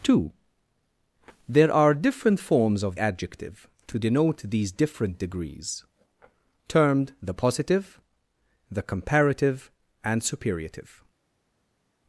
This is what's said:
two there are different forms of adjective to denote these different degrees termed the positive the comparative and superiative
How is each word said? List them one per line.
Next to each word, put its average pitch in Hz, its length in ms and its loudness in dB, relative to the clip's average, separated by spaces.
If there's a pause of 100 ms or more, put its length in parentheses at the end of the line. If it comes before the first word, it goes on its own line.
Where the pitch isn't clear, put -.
two 120 280 2 (1160)
there 151 240 6
are 151 220 4
different 202 460 0
forms 110 440 2
of 95 140 -4
adjective - 720 -6 (200)
to 120 100 -6
denote 139 460 2
these 104 260 -2
different 104 480 -2
degrees 87 680 -8 (840)
termed 139 520 2
the 95 140 -6
positive 165 680 -2 (720)
the 98 120 -4
comparative 139 880 0 (340)
and 113 180 0
superiative - 840 -8 (1040)